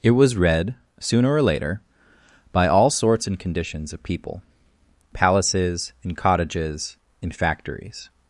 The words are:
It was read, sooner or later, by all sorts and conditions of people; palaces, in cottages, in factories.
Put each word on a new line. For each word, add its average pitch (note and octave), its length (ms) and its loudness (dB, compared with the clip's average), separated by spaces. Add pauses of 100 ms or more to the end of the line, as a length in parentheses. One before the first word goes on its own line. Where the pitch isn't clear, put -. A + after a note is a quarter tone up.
It A2+ 80 4
was B2+ 240 4
read, F2 380 2 (260)
sooner A#2+ 320 0
or D3+ 120 0
later, E2+ 380 -2 (680)
by F2+ 160 2
all G2+ 220 4
sorts A2+ 380 0
and F#2+ 100 -4
conditions E2 560 -8
of - 80 -16
people; - 400 -8 (680)
palaces, F#2 800 0 (100)
in F2 120 -8
cottages, E2 840 -2 (240)
in F2 100 -8
factories. - 800 -8 (220)